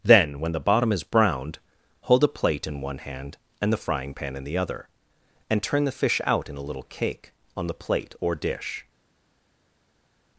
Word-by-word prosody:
Then, 85 -12 +8
when 80 +2 -2
the 80 - -2
bottom 110 +3 +4
is 95 -6 0
browned, 80 - +2 0.4
hold 125 +3 +5
a - - +9
plate 75 - -1
in 75 -3 -6
one 70 0 -5
hand 70 -1 -9 0.2
and - - +2
the - - 0
frying 70 +1 -2
pan 70 0 -6
in 70 - -8
the 75 +6 -3
other, 90 -1 -3 0.6
and 110 -1 +2
turn 145 +9 +1
the 140 - +1
fish 130 - +2
out - - +1
in 70 - -9
a 70 - -7
little 70 -2 -7
cake - - -5 0.2
on 90 - -3
the 85 - -3
plate - - -3
or 85 -1 0
dish. - - -4
80 Hz, 190 wpm, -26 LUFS, 70-105 Hz, 0.6 s, a